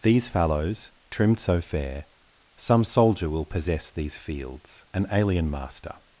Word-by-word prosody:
These 120 Hz, +2 st, +5 dB
fallows, 85 Hz, +4 st, -1 dB, 0.2 s
trimmed 110 Hz, +1 st, +3 dB
so 90 Hz, -6 st, +2 dB
fair, 70 Hz, -4 st, -6 dB, 0.5 s
Some 115 Hz, -1 st, +4 dB
soldier 110 Hz, -6 st, +4 dB
will 80 Hz, 0 st, -3 dB
possess 85 Hz, -3 st, -3 dB
these 75 Hz, -2 st, -6 dB
fields 70 Hz, -5 st, -9 dB
An 95 Hz, +1 st, +1 dB
alien 95 Hz, -5 st, +2 dB
master. 70 Hz, -2 st, -8 dB
85 Hz, 135 wpm, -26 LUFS, 75-105 Hz, 0.5 s, These